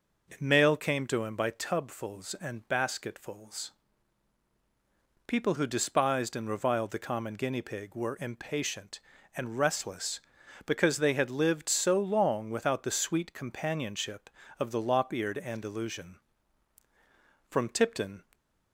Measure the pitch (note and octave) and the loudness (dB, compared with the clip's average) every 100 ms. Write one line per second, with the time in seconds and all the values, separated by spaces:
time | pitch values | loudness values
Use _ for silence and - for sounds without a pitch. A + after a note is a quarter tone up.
0 | _ _ _ - C#3 C#3+ D3 D3 - C#3+ | _ _ _ -8 6 8 8 6 0 -2
1 | C3 B2 A2 A2 A2+ - - E3+ C3 - | 0 0 0 0 -2 -2 -2 -2 -2 -10
2 | A2 G2+ F#2+ - D3 A#2 - B2+ B2+ - | -10 -10 -12 -10 -8 -10 -2 0 0 -4
3 | A2+ - - G2+ G#2+ - - _ _ _ | -8 -10 -14 -14 -12 -12 -12 _ _ _
4 | _ _ _ _ _ _ _ _ _ _ | _ _ _ _ _ _ _ _ _ _
5 | _ _ - A#3+ A3 D3 C3+ A#2 - D3+ | _ _ -2 0 2 0 0 0 2 2
6 | C3+ C3 A#2+ A#2+ A2 G#2+ C3 A#2 A2 A2 | 4 2 0 -4 -4 0 2 2 0 -6
7 | - A#2 A2+ G#2 C3 C3 - G#2+ G#2 A2 | -4 -4 -4 -4 -2 -2 -6 -10 -8 -4
8 | A#2 C#3 B2 A#2 - D3 C3+ - G2 - | -4 -2 -8 -8 -6 -4 -2 -6 -12 -18
9 | _ - _ - A#2+ A#2 D3 - - F#2 | _ -20 _ -8 -6 2 2 2 -6 -6
10 | - - _ _ - - - D3 E3+ C#3+ | -8 -8 _ _ -20 -16 -4 4 4 6
11 | D3 C3 B2 C3 D#3+ D#3 - - F3+ F#3+ | 4 4 0 2 2 2 0 2 4 4
12 | G3 G#3+ F3+ A2 A2 A2+ C#3 B2+ B2+ - | 4 2 4 2 -2 -2 0 0 -2 -2
13 | - E3 E3+ - B2+ - D#3 D#3+ A2+ G#2 | 0 0 -2 -10 -10 -4 -4 -2 -4 -4
14 | - G2+ - - - - A#2+ A#2 A2+ B2+ | -6 -8 -18 -20 -20 -6 -2 0 4 2
15 | C3 C3+ G#2 G#2 B2 A2+ G#2+ G#2+ A2+ - | 2 -2 -2 -2 -6 -6 -6 -6 -6 -6
16 | F2 F2+ _ _ _ _ _ _ _ _ | -12 -20 _ _ _ _ _ _ _ _
17 | _ _ _ _ _ C3+ A#2 - A#3 - | _ _ _ _ _ 0 0 2 2 2
18 | G2 G2 _ _ _ _ _ | -4 -6 _ _ _ _ _